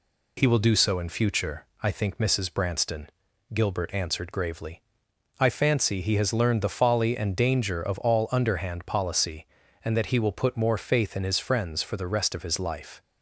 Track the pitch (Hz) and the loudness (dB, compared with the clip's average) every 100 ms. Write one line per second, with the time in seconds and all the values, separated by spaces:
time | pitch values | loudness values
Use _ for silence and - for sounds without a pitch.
0 | _ _ _ - 131 117 113 107 - 92 | _ _ _ 0 4 6 4 4 2 0
1 | 85 - 107 - 85 76 - _ 104 - | -2 0 0 0 -4 -8 -14 _ -4 -2
2 | 101 - 107 - 92 - 90 80 - 78 | -4 0 0 0 -2 -2 -2 -2 -4 -6
3 | 76 _ _ _ _ 113 107 92 85 98 | -10 _ _ _ _ 0 0 0 -2 -2
4 | 87 - 90 - 85 82 80 82 _ _ | -2 -4 -4 -4 -4 -4 -10 -12 _ _
5 | _ _ _ _ 131 - 147 147 - 98 | _ _ _ _ 2 4 0 2 0 -2
6 | 87 104 104 113 120 117 95 - 123 120 | 0 0 2 2 2 2 0 2 2 4
7 | 113 120 104 92 123 131 104 85 85 95 | 0 0 -2 2 2 2 0 -2 -2 -2
8 | 117 113 113 127 117 90 92 87 - 104 | 2 2 2 0 2 0 -2 -6 -2 -2
9 | 92 - - 78 - _ _ _ 113 113 | 0 -2 -2 -6 -16 _ _ _ 0 0
10 | 107 123 107 - 131 - 113 107 - 123 | 2 2 2 2 -2 2 0 0 2 2
11 | 104 101 95 92 - 123 90 80 - 90 | 2 -2 -2 -2 -2 -2 -2 -6 -6 -4
12 | 90 104 - 85 87 - 90 78 - - | -2 -2 -2 -4 -6 -4 -4 -6 -12 -20
13 | _ _ | _ _